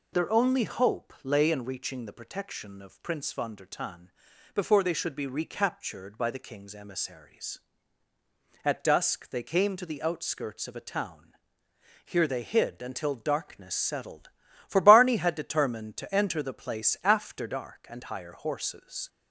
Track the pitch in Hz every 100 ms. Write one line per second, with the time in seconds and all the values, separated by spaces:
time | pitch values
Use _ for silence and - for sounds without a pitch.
0 | _ 180 170 226 254 262 180 - 240 98
1 | _ - 135 143 156 147 120 131 - 131
2 | 110 - 113 196 196 - 104 98 95 _
3 | - 160 131 - 113 104 92 - 123 87
4 | 87 _ _ - - - - 208 180 165
5 | 165 139 139 135 160 - 196 - - 101
6 | 98 107 120 123 - 107 101 104 101 95
7 | - 82 76 _ - - _ _ _ _
8 | _ _ _ _ _ _ 147 139 160 156
9 | - - - 127 - 170 202 190 165 147
10 | 156 175 - - 113 - - 117 - 160
11 | 101 80 - _ _ _ _ _ _ -
12 | - 175 156 127 113 226 123 85 123 127
13 | 147 131 147 147 - - 95 - - 139
14 | 110 78 - _ _ - - 196 170 220
15 | 247 220 175 160 - 156 135 113 110 -
16 | - 196 202 160 135 113 - 110 - -
17 | 190 214 - - 113 135 80 - - 120
18 | - 101 87 87 156 127 - - _ -
19 | - _ _